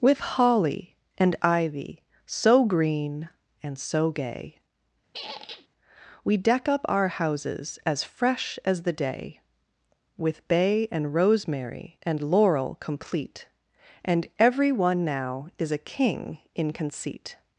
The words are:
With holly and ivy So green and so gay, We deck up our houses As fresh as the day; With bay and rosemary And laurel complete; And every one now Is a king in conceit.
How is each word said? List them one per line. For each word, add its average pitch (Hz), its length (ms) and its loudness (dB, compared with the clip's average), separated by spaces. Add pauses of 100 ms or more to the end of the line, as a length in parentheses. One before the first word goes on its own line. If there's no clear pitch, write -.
With 269 180 4
holly 240 760 0 (240)
and 185 240 4
ivy 165 580 0 (240)
So 247 400 4
green 156 640 0 (320)
and 143 160 -8
so 160 320 -2
gay, 147 460 -8 (1700)
We 208 140 2
deck 233 320 2
up 277 180 0
our 196 220 0
houses 151 760 -4
As 147 200 -2
fresh - 600 -4
as 180 200 0
the 175 80 0
day; 139 480 -6 (760)
With - 320 -4
bay 196 440 2
and 147 200 -2
rosemary 165 920 0
And 156 180 0
laurel 156 540 2
complete; - 720 -6 (560)
And 170 240 0 (100)
every 262 340 4
one 180 320 2
now 135 440 -4 (100)
Is 156 140 -2
a 147 60 0
king - 600 -2 (160)
in 156 180 -2
conceit. - 680 -8 (220)